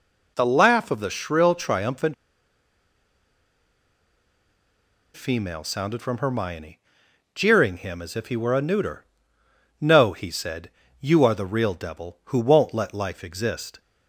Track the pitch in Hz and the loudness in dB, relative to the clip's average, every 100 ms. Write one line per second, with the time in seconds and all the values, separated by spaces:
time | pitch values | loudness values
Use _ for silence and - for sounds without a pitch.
0 | _ _ _ - 123 135 214 233 - 117 | _ _ _ -2 2 6 6 4 0 -4
1 | 98 - - 156 175 175 - 98 107 135 | -4 -8 -2 4 4 2 -2 -2 -2 -2
2 | 160 - _ _ _ _ _ _ _ _ | -4 -6 _ _ _ _ _ _ _ _
3 | _ _ _ _ _ _ _ _ _ _ | _ _ _ _ _ _ _ _ _ _
4 | _ _ _ _ _ _ _ _ _ _ | _ _ _ _ _ _ _ _ _ _
5 | _ - - 123 95 80 78 - 98 113 | _ -12 -4 -4 -4 -8 -8 -6 -6 -6
6 | - 120 139 120 90 85 78 - _ _ | -6 -4 -4 -4 -6 -8 -14 -20 _ _
7 | _ _ _ - 202 220 117 87 98 87 | _ _ _ -4 2 4 2 -2 -10 -10
8 | 85 113 - 117 117 131 147 202 98 69 | -8 -10 -6 -4 -2 -2 0 -2 -4 -8
9 | _ _ _ _ _ _ _ _ 151 160 | _ _ _ _ _ _ _ _ 6 8
10 | 110 - 107 - 87 82 85 _ _ _ | 6 0 -10 -8 -8 -10 -14 _ _ _
11 | 135 165 123 110 95 110 113 85 87 80 | 2 4 6 2 -2 -2 -2 -2 -10 -10
12 | 85 _ - 131 117 156 - 113 101 101 | -14 _ -4 -2 4 4 4 -4 -6 -6
13 | 95 87 90 90 113 85 - - _ _ | -8 -8 -14 -6 -4 -4 -12 -18 _ _